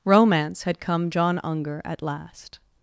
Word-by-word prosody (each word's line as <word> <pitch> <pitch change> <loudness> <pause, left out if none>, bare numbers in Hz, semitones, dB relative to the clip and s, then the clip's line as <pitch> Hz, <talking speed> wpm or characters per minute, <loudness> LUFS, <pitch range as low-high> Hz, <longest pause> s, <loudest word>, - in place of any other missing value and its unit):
Romance 195 -7 +5
had 175 -3 -3
come 170 -1 -2
John 175 +1 +1
Unger 150 -1 -5
at 160 - -8
last. 145 -2 -9
170 Hz, 150 wpm, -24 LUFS, 155-175 Hz, -, Romance